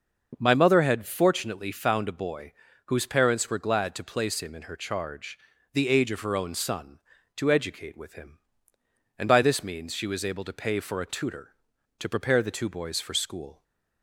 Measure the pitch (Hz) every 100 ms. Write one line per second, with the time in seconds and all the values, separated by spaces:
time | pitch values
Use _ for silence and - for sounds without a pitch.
0 | _ _ _ - 120 127 175 185 147 117
1 | 104 - 175 180 113 95 98 - 123 110
2 | 101 85 92 78 73 _ _ _ - 123
3 | - 139 127 107 - 107 110 110 95 -
4 | 98 123 110 - 82 80 87 85 - 101
5 | 80 73 - - _ _ _ 139 131 135
6 | 120 107 107 98 90 85 - 95 69 71
7 | _ _ _ - 139 147 98 - 80 76
8 | 76 - 73 76 _ _ _ _ _ _
9 | _ _ 107 123 135 135 98 85 82 -
10 | 107 98 101 95 95 - 113 104 - 95
11 | 90 - 135 76 - _ _ _ _ _
12 | - 113 - 127 107 - 110 90 85 82
13 | - - - 92 69 73 _ _ _ _